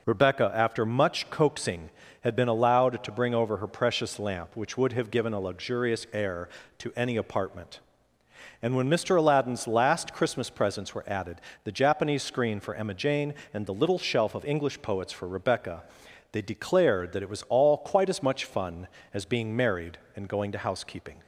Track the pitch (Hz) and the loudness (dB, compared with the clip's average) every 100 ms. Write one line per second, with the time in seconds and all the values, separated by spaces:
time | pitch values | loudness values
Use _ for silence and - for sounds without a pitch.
0 | - 101 135 - 107 110 113 - 110 123 | 0 4 4 4 0 2 0 2 0 4
1 | 160 - - - 147 - - 85 80 _ | 2 2 -8 2 2 2 -6 -6 -12 _
2 | - - 120 110 123 113 120 123 127 117 | -20 -4 -2 0 2 4 6 6 4 0
3 | - 107 120 117 110 101 104 - 120 - | -8 -2 0 2 0 -2 -6 0 0 0
4 | 113 - 104 92 85 - 104 - 127 113 | -4 -4 -4 -4 -8 -10 -8 0 0 0
5 | 113 117 113 104 95 90 - 123 123 113 | -2 0 0 -2 -4 -6 -6 -2 0 -2
6 | - 107 101 87 87 - - _ - - | -4 -4 -4 -4 -10 -16 -20 _ -10 -4
7 | 123 113 98 107 95 92 87 - _ _ | -2 -2 -2 -2 -4 -8 -16 -20 _ _
8 | _ _ _ - - - 117 131 131 170 | _ _ _ -20 -20 -6 -2 0 2 0
9 | - 180 156 139 131 120 - 113 131 165 | 4 4 6 6 4 -4 2 4 4 2
10 | - - 160 - 117 - 104 101 95 - | -4 -2 -2 -2 -8 0 0 0 -8 -10
11 | - 98 87 85 - - - 98 135 151 | -4 -4 -4 -12 -16 -12 -10 2 2 4
12 | 151 143 - - 120 104 - 107 107 92 | 0 0 -2 -2 -2 -2 -6 -6 -6 -2
13 | 147 147 147 143 - 104 104 98 165 180 | 0 0 -2 -8 -10 -8 -6 0 0 0
14 | - 131 107 104 147 151 139 - - 95 | 0 2 0 -2 -2 0 -2 -4 -4 -4
15 | 90 - 90 92 127 117 95 82 - - | -4 -10 -8 -2 0 0 -2 -12 -14 -20
16 | - - _ 104 98 107 - 180 160 95 | -20 -20 _ -8 -6 -10 2 4 6 4
17 | 90 95 95 101 - 120 147 147 - 196 | -2 -6 -6 -10 0 4 4 4 2 2
18 | 190 180 135 135 - 107 90 85 90 - | 2 0 0 -2 -4 -4 -4 -8 -14 -18
19 | - 104 - 120 110 113 123 90 85 82 | -10 -8 -4 -2 -2 0 0 0 -6 -14
20 | - - 98 101 101 101 107 92 - - | -18 -14 -4 -2 -2 -4 -4 -4 -8 -14
21 | - - | -14 -18